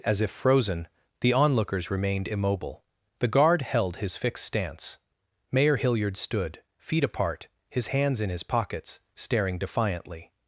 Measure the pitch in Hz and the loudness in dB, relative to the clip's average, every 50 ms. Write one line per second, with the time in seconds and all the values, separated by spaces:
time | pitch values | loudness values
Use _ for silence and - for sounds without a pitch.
0 | - 113 110 98 107 101 - - - 135 135 135 113 101 87 82 82 _ _ _ | 0 0 0 0 0 -2 -4 0 2 4 4 4 4 0 -2 -4 -6 _ _ _
1 | _ _ _ _ - 123 117 131 143 151 139 117 104 - 101 92 85 - 98 95 | _ _ _ _ 0 2 4 4 4 4 4 2 0 0 -2 -4 -2 -2 -2 0
2 | 98 98 98 98 98 - 104 101 101 98 101 92 - 69 65 - _ _ _ _ | 0 0 0 -2 -2 -2 -2 0 0 0 0 0 -4 -8 -8 -12 _ _ _ _
3 | _ _ _ _ - 117 110 139 147 160 175 165 131 - - 123 101 90 90 - | _ _ _ _ -2 2 4 4 6 6 4 2 0 0 0 2 2 0 -2 -4
4 | 107 95 - - - 120 - - - - - 110 95 78 71 - - - - _ | -2 -4 -2 -2 -2 -2 -2 -2 -4 -2 -2 -2 -4 -4 -6 -6 -6 -6 -6 _
5 | _ _ _ _ _ _ _ _ _ _ - 131 143 151 147 113 101 127 120 113 | _ _ _ _ _ _ _ _ _ _ 2 2 4 4 2 2 2 2 2 2
6 | 104 101 95 - - - - 107 90 80 - - _ _ _ _ _ - 156 160 | 0 -2 -2 -4 -6 -2 -2 -2 -2 -4 -6 -12 _ _ _ _ _ -4 0 0
7 | 143 - - - 98 85 76 - - _ _ _ _ _ - 127 120 - - 139 | 0 -2 0 -2 -2 -2 -2 -6 -12 _ _ _ _ _ -2 -2 -2 0 0 0
8 | 143 143 131 107 107 98 90 87 - - 123 117 104 - - 80 - - - - | 0 0 0 0 -2 -2 -2 -4 -4 -2 -2 -2 -2 -2 -6 -8 -6 -8 -8 -8
9 | _ _ _ - - - 123 113 98 92 92 90 98 - - 123 113 104 90 87 | _ _ _ -8 -4 0 0 0 2 0 -2 -4 -6 -4 -2 0 0 0 -2 -4
10 | - - 87 82 - _ _ _ _ | -8 -10 -12 -12 -14 _ _ _ _